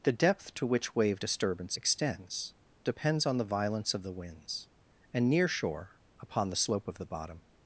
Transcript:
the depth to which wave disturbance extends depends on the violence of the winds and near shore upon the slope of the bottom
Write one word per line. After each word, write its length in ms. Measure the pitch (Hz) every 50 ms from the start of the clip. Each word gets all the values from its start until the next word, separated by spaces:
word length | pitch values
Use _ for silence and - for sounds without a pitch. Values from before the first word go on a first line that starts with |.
| -
the 80 | 143
depth 440 | 120 - 165 175 196 - - - -
to 100 | - 139
which 300 | 117 123 120 - - -
wave 260 | 117 110 104 98 95
disturbance 560 | - 101 - - - 98 90 85 90 -
extends 800 | - - - - - - 156 139 95 87 95 - - - - - - _ _ _ _ _ _
depends 400 | 123 - - - 151 156 156 151
on 140 | 143 131 123
the 60 | 113
violence 500 | 101 101 101 104 104 107 107 104 - -
of 80 | 101
the 100 | 92 95
winds 560 | 90 92 87 85 82 78 - - - - - _ _ _ _ _ _ _ _ _
and 180 | - 123 120 123
near 180 | 147 170 180 175
shore 520 | - - - 90 76 78 92 - - _ _ _ _ -
upon 300 | - - - 117 101 95
the 60 | 95
slope 300 | - - - 107 101 -
of 120 | - 92 -
the 80 | 92
bottom 400 | - 82 80 80 80 82 80 _ _ _ _ _